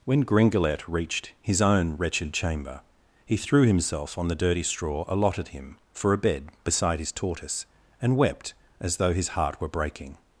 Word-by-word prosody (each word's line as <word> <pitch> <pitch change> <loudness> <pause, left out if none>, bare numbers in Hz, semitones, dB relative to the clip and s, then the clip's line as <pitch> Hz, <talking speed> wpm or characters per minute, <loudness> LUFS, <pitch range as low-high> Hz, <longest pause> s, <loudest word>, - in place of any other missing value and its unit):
When 135 +1 +3
Gringalet 105 -8 +4
reached 85 -1 -3
his 100 +1 +1
own 95 -6 +4
wretched 75 0 -2
chamber, 80 -5 -4 0.4
he 110 - 0
threw 135 +6 +5
himself 85 -7 0
on 85 -1 -2
the 85 -2 -4
dirty 85 -1 +2
straw 75 -1 -2
allotted 100 0 0
him 70 -1 -15
for 100 - 0
a 100 - +4
bed 75 -6 -1
beside 85 -2 +2
his 80 -1 -4
tortoise, - - -5 0.3
and 125 +2 +2
wept 145 -2 +1 0.2
as 85 -2 -1
though 90 -2 +2
his 90 0 -1
heart - - -2
were - - -4
breaking. 70 0 -6
90 Hz, 175 wpm, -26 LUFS, 80-105 Hz, 0.4 s, threw